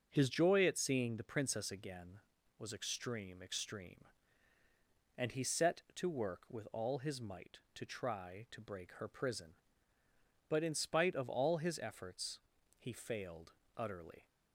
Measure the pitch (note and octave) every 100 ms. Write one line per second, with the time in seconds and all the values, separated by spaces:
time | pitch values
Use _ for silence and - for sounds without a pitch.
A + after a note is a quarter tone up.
0 | _ D3+ C3 - E3+ G3 F3+ - - C3
1 | A#2+ A2 - D3+ C3+ A2 - F#2+ G2 F2+
2 | F2 G2 _ _ _ _ A2 G#2 - -
3 | - A#2 F#2+ F2+ F2+ - - G#2+ F2+ -
4 | - _ _ _ _ _ _ _ _ _
5 | _ - B2 C3 B2 - E3 - - -
6 | F3+ C#3+ G2+ F2 - A#2 G#2 A2+ A2+ C3+
7 | D3 C3 A2 F2+ - - _ - B2 -
8 | B2+ G#2 F2+ F#2 A#2 - G#2+ G2 F2+ -
9 | A2 - C3+ G#2+ D#2+ - _ _ _ _
10 | _ _ _ _ _ D#3 E3 D3 - D#3+
11 | F3+ D3+ B2 - C#3+ E3+ E3+ D3+ A2+ -
12 | F#2 - - - _ _ _ _ B2+ A2
13 | - A2+ F#2 E2 E2 _ _ - A2 F2+
14 | E2+ - _ _ _